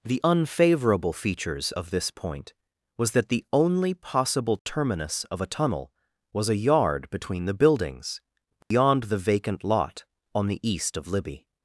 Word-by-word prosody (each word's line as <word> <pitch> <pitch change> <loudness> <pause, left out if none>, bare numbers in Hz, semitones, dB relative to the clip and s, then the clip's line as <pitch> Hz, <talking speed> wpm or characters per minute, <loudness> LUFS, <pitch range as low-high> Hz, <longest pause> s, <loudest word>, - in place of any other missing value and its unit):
The 125 +2 -2
unfavorable 160 - +4
features 85 -8 -3
of 85 -1 -7
this 90 -1 -1
point 70 -1 -10 0.4
was 115 -2 +1
that 125 - +2
the 120 -2 -1
only 180 +5 +3
possible 130 - 0
terminus 110 - -2
of - - -7
a - - -1
tunnel 65 - -2 0.4
was 105 +2 -1
a 110 - +3
yard 105 - +2
between 90 -1 -6
the 100 - -1
buildings 110 - +2 0.4
beyond 130 +3 +3
the 110 0 -2
vacant 100 0 -1
lot 110 +3 -1 0.3
on 105 -1 0
the 100 - -3
east 90 -8 -1
of - - -8
Libby. 90 -7 -5
110 Hz, 155 wpm, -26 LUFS, 90-135 Hz, 0.4 s, unfavorable